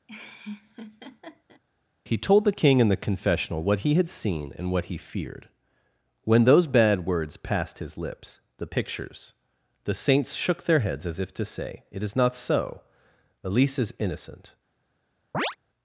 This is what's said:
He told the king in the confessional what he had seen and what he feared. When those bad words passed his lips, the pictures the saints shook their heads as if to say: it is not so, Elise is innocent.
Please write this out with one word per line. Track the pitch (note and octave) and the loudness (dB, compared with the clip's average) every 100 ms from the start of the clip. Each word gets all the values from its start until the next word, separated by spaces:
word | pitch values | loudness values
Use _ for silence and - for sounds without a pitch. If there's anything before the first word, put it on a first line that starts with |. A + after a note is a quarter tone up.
| _ G#3+ - - G#3+ G#3 _ - A3 _ C#4+ - E4 _ _ _ _ _ _ _ - | _ -20 -20 -18 -14 -16 _ -20 -20 _ -20 -20 -20 _ _ _ _ _ _ _ -6
He | A2+ | -6
told | - G3+ | 2 4
the | G#3 | 4
king | - D3 C3 | 2 4 6
in | A2 | 4
the | |
confessional | F#2+ - F#2+ G2+ E2+ - D#2+ | 2 0 0 0 0 -2 -2
what | F2 G2+ | 0 0
he | D3 | 2
had | D#3 F3 | 0 0
seen | - A2 E2 C#2+ - | -2 -2 -2 -6 -6
and | F2+ | -2
what | F2+ | -2
he | - E2+ | -2 -10
feared. | - G2+ D2 G1+ - _ _ _ _ _ _ _ | -8 -8 -8 -12 -18 _ _ _ _ _ _ _
When | - A2+ | 4 6
those | A#2 D#3 D#3 | 8 6 6
bad | B2+ A2 G2 | 4 4 4
words | F2 F2 D#2 | 0 -2 -2
passed | - - G2 E2 - | -8 -4 -2 -4 -8
his | D#2 E2 | -10 -6
lips, | D#2+ - - - _ _ | -8 -8 -18 -20 _ _
the | |
pictures | E2+ - A2 - - - - _ _ _ _ _ | -6 -6 -6 -10 -12 -14 -20 _ _ _ _ _
the | - | -6
saints | F#2+ - C3+ B2+ | -2 2 2 0
shook | - - E3+ | -4 -2 -2
their | - D#3+ | 0 0
heads | G#2 C#2+ | 2 -2
as | E2+ E2 | -6 -4
if | F#2+ | -6
to | - | -4
say: | G#2 - C#2+ - _ | -6 -6 -10 -12 _
it | G2 | -8
is | G2+ | -4
not | C3 B2 | 0 0
so, | - - C#3 D2 - _ _ _ _ _ _ | -2 -2 -2 -2 -10 _ _ _ _ _ _
Elise | F#2+ G#2+ C3+ C3+ | -2 2 2 0
is | A2 - | -4 -2
innocent. | G2+ D2+ - - - _ _ _ _ _ _ _ _ - F#4+ - _ _ | -4 -4 -10 -18 -20 _ _ _ _ _ _ _ _ -6 -6 -8 _ _